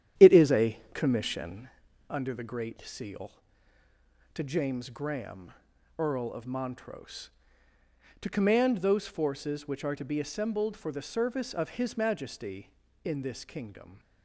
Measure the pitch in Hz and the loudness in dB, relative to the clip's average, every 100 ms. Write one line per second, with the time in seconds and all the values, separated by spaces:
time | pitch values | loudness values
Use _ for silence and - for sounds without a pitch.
0 | _ - 190 185 143 120 113 - - - | _ 10 12 12 8 4 2 -2 -14 -4
1 | 143 120 - - 85 95 127 - _ _ | 0 0 -2 -8 -8 -12 -16 -20 _ _
2 | _ 143 131 117 117 120 113 - - - | _ -6 -6 -8 -8 -8 -8 -10 -18 -12
3 | 110 95 101 - _ _ _ _ _ _ | -12 -10 -14 -16 _ _ _ _ _ _
4 | _ _ _ - 143 165 139 127 123 120 | _ _ _ -10 -4 -4 -2 -6 -10 -8
5 | 147 143 98 95 87 - _ _ _ - | -6 -6 -10 -14 -18 -20 _ _ _ -4
6 | 156 131 120 120 117 131 127 123 - - | -2 -2 -6 -8 -8 -6 -6 -10 -14 -16
7 | - - - _ _ _ _ _ _ _ | -16 -18 -18 _ _ _ _ _ _ _
8 | - - 196 - 196 226 254 220 190 202 | -20 -10 -4 0 4 4 4 2 2 2
9 | - - 151 131 147 147 147 135 147 143 | 0 -2 -2 -2 -6 -6 -6 -6 -4 -4
10 | 135 147 139 - 220 208 220 - 160 139 | -4 -4 -4 -4 -4 -2 -4 -4 -8 -8
11 | - 226 240 262 247 - 160 - 247 - | -6 -2 -2 -2 -6 -6 -6 -4 -4 -2
12 | 220 190 131 - 107 95 - _ _ _ | -2 -2 -8 -10 -10 -10 -14 _ _ _
13 | - 147 131 117 - 165 113 95 87 98 | -6 -4 -6 -8 -12 -12 -12 -14 -20 -20
14 | _ _ | _ _